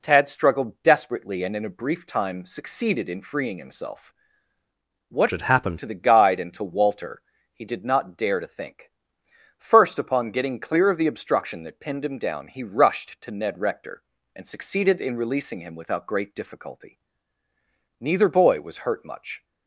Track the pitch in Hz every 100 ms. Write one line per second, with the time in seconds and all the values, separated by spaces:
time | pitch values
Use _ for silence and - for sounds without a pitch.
0 | - 143 143 - 147 131 120 - 160 147
1 | - 117 95 95 92 107 107 90 127 175
2 | - 120 95 92 90 - - - 233 143
3 | 87 92 - 143 127 90 67 - - -
4 | - _ _ _ _ _ _ _ _ _
5 | _ 123 196 87 - 127 98 82 107 95
6 | 117 113 101 92 87 - 98 92 104 -
7 | 76 - _ _ _ _ 110 113 113 135
8 | 92 87 104 95 82 - 67 _ - _
9 | _ _ _ _ _ _ - 226 180 -
10 | - 127 117 113 131 120 - 160 196 165
11 | 160 120 - 123 - 92 80 _ 156 139
12 | 143 135 92 76 69 131 113 104 135 -
13 | - - - 101 107 90 101 - - -
14 | _ _ _ - 101 - - 196 190 185
15 | 127 120 117 139 - 95 85 82 82 87
16 | - 104 101 - 98 - - - - _
17 | _ _ _ _ _ _ _ _ _ _
18 | 127 180 196 180 170 80 80 - - 113
19 | 78 - - - _ _